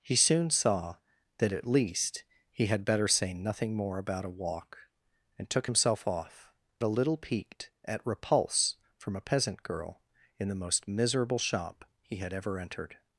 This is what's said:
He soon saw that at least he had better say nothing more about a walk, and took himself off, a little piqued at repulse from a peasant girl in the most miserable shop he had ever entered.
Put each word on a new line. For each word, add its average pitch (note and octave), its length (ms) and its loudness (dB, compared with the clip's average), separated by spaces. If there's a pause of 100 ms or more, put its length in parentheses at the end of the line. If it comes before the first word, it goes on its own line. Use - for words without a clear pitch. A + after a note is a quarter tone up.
He - 140 0
soon E3 340 4
saw F2+ 480 2 (400)
that G#2 160 2
at G2 140 -4
least A#2+ 560 2 (280)
he A#2 160 2
had G2+ 180 0
better G#2 220 4
say F#2 260 2
nothing G#2+ 420 -2
more G2+ 220 -2
about F#2+ 280 -4
a F#2 40 -6
walk, F2 600 -8 (480)
and - 120 -10
took - 180 0
himself A2+ 420 2
off, - 460 -6 (300)
a A2 40 2
little C3 300 2
piqued - 540 -6 (140)
at - 200 -6
repulse - 680 2 (220)
from G2+ 180 -6
a F#2+ 60 -6
peasant A#2+ 420 -2
girl E2+ 380 -8 (360)
in G2 100 -4
the G2 80 -2
most F2+ 320 -2
miserable A#2+ 520 0
shop - 460 -4 (160)
he - 160 -8
had F#2 160 -6
ever F#2+ 260 -4
entered. - 380 -10 (200)